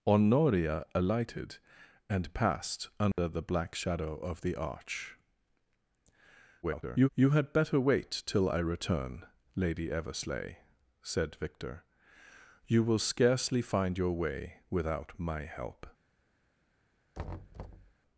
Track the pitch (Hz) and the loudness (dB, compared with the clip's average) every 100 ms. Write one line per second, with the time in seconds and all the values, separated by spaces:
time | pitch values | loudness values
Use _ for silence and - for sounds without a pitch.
0 | - 104 104 131 160 95 80 78 - 92 | 6 6 6 6 4 2 2 -2 -2 0
1 | 90 113 120 - 60 - _ - - _ | 2 0 -2 -8 -12 -14 _ -20 -20 _
2 | _ 98 90 - 110 71 - - - _ | _ -4 -2 0 0 0 -6 -10 -12 _
3 | 104 98 85 78 80 87 82 - 90 85 | 0 0 -2 -2 -2 -2 -2 -4 -4 -2
4 | 80 78 90 87 90 - 78 - - - | -4 -6 -6 -4 -4 -4 -6 -8 -10 -10
5 | - - _ _ _ _ _ _ _ _ | -12 -16 _ _ _ _ _ _ _ _
6 | _ _ _ - - _ 85 71 65 64 | _ _ _ -20 -20 _ -6 -4 -2 4
7 | 135 - 135 147 143 156 160 147 131 110 | 4 6 6 6 4 0 2 2 4 2
8 | - - - 107 92 85 85 85 - 82 | 0 -10 0 2 2 2 0 -2 -2 -2
9 | 65 65 - _ _ - 87 80 80 80 | -2 -10 -16 _ _ -2 -2 -2 -4 -4
10 | 76 - - 64 50 - _ _ _ _ | -6 -8 -6 -6 -8 -12 _ _ _ _
11 | - - 78 - 78 _ 64 67 _ _ | -4 -2 -2 -4 -10 _ -12 -12 _ _
12 | _ - - - - _ _ 113 113 110 | _ -20 -20 -20 -20 _ _ 2 4 2
13 | - - 120 127 - 123 117 98 95 90 | 0 4 4 4 0 -4 0 0 0 0
14 | 90 85 80 67 - - _ 92 80 78 | 0 0 -2 -4 -10 -16 _ -2 0 -4
15 | 69 - 82 78 73 - 58 - - _ | -6 -6 -4 -4 -8 -10 -10 -10 -20 _
16 | _ _ _ _ _ _ _ _ _ _ | _ _ _ _ _ _ _ _ _ _
17 | _ - - 50 - - - 50 50 _ | _ -12 -10 -12 -14 -18 -18 -18 -20 _
18 | _ | _